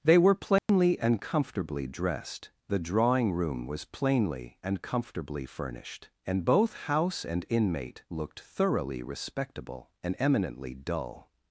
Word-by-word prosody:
They 160 +3 +9
were 190 +3 +9
plainly 195 -3 +4
and 115 -2 +3
comfortably 95 - -2
dressed; 65 - -4 0.2
the 100 - 0
drawing 110 +5 +3
room 75 -8 -2
was 75 +2 -6
plainly 105 - 0
and 95 -1 -2
comfortably 85 - -4
furnished; 65 -2 -9 0.2
and 95 -2 -1
both 220 +2 +5
house 160 +4 +1
and 85 +1 -3
inmate 90 - 0
looked 80 -2 -7
thoroughly 65 -2 0
respectable 65 -1 -7
and 90 +1 -2
eminently 80 - +1
dull. 70 0 -6
90 Hz, 130 wpm, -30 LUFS, -, 0.2 s, They